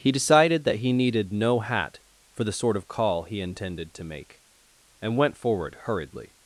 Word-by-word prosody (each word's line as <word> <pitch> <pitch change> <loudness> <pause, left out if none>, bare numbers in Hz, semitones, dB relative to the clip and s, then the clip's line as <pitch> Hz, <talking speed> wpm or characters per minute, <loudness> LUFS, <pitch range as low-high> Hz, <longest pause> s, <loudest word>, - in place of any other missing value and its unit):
He 135 - +4
decided 155 +4 +6
that - - +1
he 125 +3 0
needed 120 -6 +1
no 115 +3 +2
hat 115 - -3 0.3
for - - -3
the 105 - -3
sort 115 +2 0
of 95 -3 -6
call 85 - -1
he 105 +3 -9
intended 90 -3 -8
to - - -14
make, 75 -3 -14 0.6
and 110 +2 -3
went 145 +1 +2
forward 110 -6 -3
hurriedly. - - -7
110 Hz, 185 wpm, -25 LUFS, 95-125 Hz, 0.6 s, decided